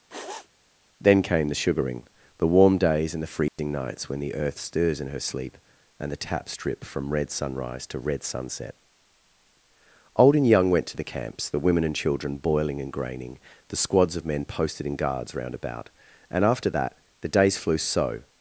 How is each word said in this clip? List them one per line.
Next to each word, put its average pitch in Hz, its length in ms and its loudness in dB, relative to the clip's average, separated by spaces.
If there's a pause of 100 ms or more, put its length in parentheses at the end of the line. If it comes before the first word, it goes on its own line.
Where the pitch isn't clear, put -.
(1000)
Then 101 220 6
came 80 260 0
the 73 60 -2
sugaring, 67 500 -2 (340)
the 85 100 2
warm 95 300 8
days 80 360 2
and 78 100 -6
the 76 40 -8
freezing 73 440 -4
nights 65 360 -6
when 69 120 -6
the 71 140 -6
earth 73 240 -4
stirs 80 420 -2
in 69 80 -6
her 67 120 -8
sleep - 380 -8 (420)
and 71 120 -6
the 71 60 -8
taps - 380 -6
drip - 280 -6
from 69 260 -6
red 73 200 0
sunrise 65 580 -6
to 67 120 -8
red 69 240 -4
sunset. - 520 -8 (1400)
Old 139 200 8
and 139 120 4
young 92 220 6
went 85 180 4
to - 80 -12
the - 80 -6
camps, - 460 -8
the 73 100 -2
women 85 240 4
and 78 120 -2
children 71 420 -2
boiling 76 420 0
and 69 120 -8
graining, 64 480 -8 (300)
the - 60 -6
squads 90 400 4
of 78 100 -6
men 73 200 -2
posted - 400 -4
in 71 100 -2
guards 67 380 -4
round 62 220 -6
about. 60 340 -10 (400)
And 92 140 2
after 107 280 2
that 69 260 -2 (220)
the - 80 -8
days 98 300 4
flew 80 200 0
so 60 460 -2 (160)